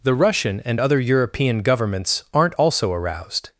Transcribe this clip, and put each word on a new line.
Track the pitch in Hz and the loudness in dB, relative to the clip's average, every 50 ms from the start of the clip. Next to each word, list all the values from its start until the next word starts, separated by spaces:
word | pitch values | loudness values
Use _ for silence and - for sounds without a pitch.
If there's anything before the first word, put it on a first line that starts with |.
| - | 2
The | 135 127 | 0 2
Russian | 123 170 214 202 - - 110 98 104 - | 4 2 2 2 0 -2 -2 -4 -4 -4
and | 123 117 113 | -4 -2 0
other | 127 139 147 135 | 2 2 2 2
European | 127 120 131 131 123 117 - - 139 127 117 110 | 2 2 2 2 2 0 -2 -2 0 0 0 0
governments | 95 127 131 117 113 104 98 95 95 - - - - _ | 2 2 2 2 0 -2 -2 -4 -4 -4 -6 -6 -8 _
aren't | - 147 165 175 - | 0 2 2 2 2
also | - 147 165 - - - 95 | 0 0 0 2 0 -2 -2
aroused. | 90 87 87 87 80 82 87 - - - - - _ | -2 -2 -4 -4 -6 -8 -12 -8 -10 -10 -10 -8 _